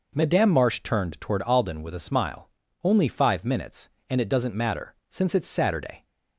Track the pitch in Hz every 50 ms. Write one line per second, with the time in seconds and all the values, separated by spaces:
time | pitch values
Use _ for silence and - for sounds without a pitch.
0 | _ _ - 143 160 147 175 185 220 214 170 135 127 120 - - - - 120 104
1 | 92 87 78 - - - 107 98 - 117 123 127 110 92 80 80 78 82 85 90
2 | - - 139 127 101 73 - - - _ _ _ _ _ _ _ - 180 214 214
3 | 165 117 - - 139 123 101 87 90 120 131 98 67 - - - - _ _ _
4 | _ _ 131 127 117 98 135 127 120 127 92 107 117 113 92 73 - - _ _
5 | _ _ - - 185 175 - 185 - - - - 143 101 82 78 - - - -
6 | _ _ _ _ _ _ _